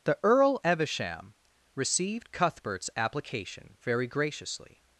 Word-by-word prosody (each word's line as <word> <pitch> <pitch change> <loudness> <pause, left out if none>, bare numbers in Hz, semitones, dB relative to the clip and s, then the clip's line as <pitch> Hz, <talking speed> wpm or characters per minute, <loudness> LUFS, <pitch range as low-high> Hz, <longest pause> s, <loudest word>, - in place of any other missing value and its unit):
The 150 - +2
Earl 260 +4 +7
Evesham 165 -3 0 0.4
received 190 - 0
Cuthbert's 110 - -1
application 115 -2 -5
very 120 +1 0
graciously. 150 +4 -5
150 Hz, 95 wpm, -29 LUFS, 125-180 Hz, 0.4 s, Earl